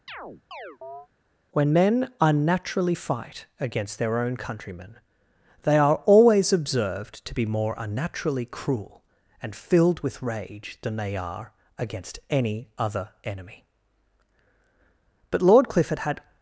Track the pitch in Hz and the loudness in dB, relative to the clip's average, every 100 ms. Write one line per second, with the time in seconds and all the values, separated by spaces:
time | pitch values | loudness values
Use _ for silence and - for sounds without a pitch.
0 | - - 311 190 _ - 523 392 659 - | -16 -14 -14 -16 _ -14 -14 -14 -16 -16
1 | - _ _ _ _ 147 147 160 196 240 | -18 _ _ _ _ 0 4 4 4 2
2 | 254 _ 156 147 151 180 - - 180 170 | -2 _ 2 4 2 -2 -2 -2 -2 -2
3 | - 123 117 - - _ 131 117 101 - | -4 -6 -6 -18 -20 _ -6 -4 -6 -4
4 | 113 117 123 127 117 113 - 90 92 - | -2 0 -2 -4 -8 -10 -12 -14 -16 -20
5 | _ _ _ _ _ _ 151 151 143 156 | _ _ _ _ _ _ 2 4 4 2
6 | - 202 233 208 185 185 143 127 101 92 | 8 8 8 6 2 0 0 -2 -2 -4
7 | 107 - - - 110 110 110 - 107 107 | -10 -14 -8 -4 -2 0 -2 -4 -6 -4
8 | 165 - 165 131 120 - - 123 95 - | -6 -4 -4 -4 -6 -8 -4 -4 -6 -18
9 | _ _ _ _ 117 - - 175 170 170 | _ _ _ _ -12 -12 2 4 4 2
10 | 139 - 127 110 - 104 - - 120 110 | -4 -4 -6 -6 -10 -14 -16 -10 -6 -4
11 | 101 98 87 95 107 _ _ - 110 101 | -4 -4 -6 -10 -14 _ _ -8 -8 -8
12 | - - _ 139 117 107 127 - 110 101 | -10 -18 _ -2 -2 -4 -10 -6 -4 -4
13 | 92 _ 117 98 90 - _ _ _ _ | -8 _ -10 -10 -14 -20 _ _ _ _
14 | _ _ _ _ _ _ _ _ _ _ | _ _ _ _ _ _ _ _ _ _
15 | _ _ _ 180 180 233 262 - 156 156 | _ _ _ 2 8 8 6 0 0 -2
16 | 147 147 _ _ | -4 -6 _ _